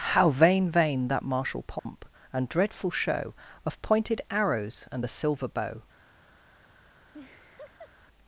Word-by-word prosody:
How 175 -4 +6
vain 175 +7 +5
vain 150 -7 +2
that 135 - 0
martial 130 - -2
pomp, - - -11 0.3
and 130 -1 -2
dreadful 185 - -1
show - - -2 0.3
Of - - -6
pointed 220 +1 +1
arrows 130 - +1
and 125 -1 -5
the 120 - -3
silver 150 +3 +1
bow! - - -6
155 Hz, 115 wpm, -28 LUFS, 130-190 Hz, 0.3 s, How